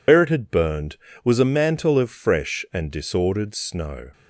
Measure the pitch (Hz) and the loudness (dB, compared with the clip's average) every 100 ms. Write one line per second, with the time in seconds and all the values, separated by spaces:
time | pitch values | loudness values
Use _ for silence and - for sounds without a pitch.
0 | - 165 156 151 107 90 80 76 76 - | 6 6 4 -2 0 0 0 -2 -8 -12
1 | - - 123 120 131 147 156 160 160 139 | -20 -4 0 2 2 2 0 0 0 0
2 | 123 - - 82 71 - - 92 78 73 | 0 -2 0 0 -2 -8 -6 -6 -4 -6
3 | - 95 92 98 104 104 - 90 76 65 | -4 0 0 -2 -6 -8 -8 -8 -8 -10
4 | 62 _ | -16 _